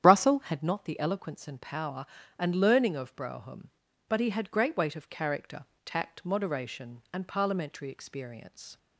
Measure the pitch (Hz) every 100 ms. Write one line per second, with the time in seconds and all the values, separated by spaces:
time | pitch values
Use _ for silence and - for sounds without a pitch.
0 | 175 196 269 277 - 143 156 202 - -
1 | 151 190 - 143 - 135 - 151 156 135
2 | 139 - - - 175 175 202 254 233 151
3 | 127 - 127 123 - 127 - _ _ _
4 | _ 220 240 208 208 214 254 254 156 151
5 | - - 156 143 - - 139 _ - 165
6 | - - 180 202 196 139 123 - 120 120
7 | _ 185 185 202 196 190 147 - 139 135
8 | - 139 123 113 - - - - _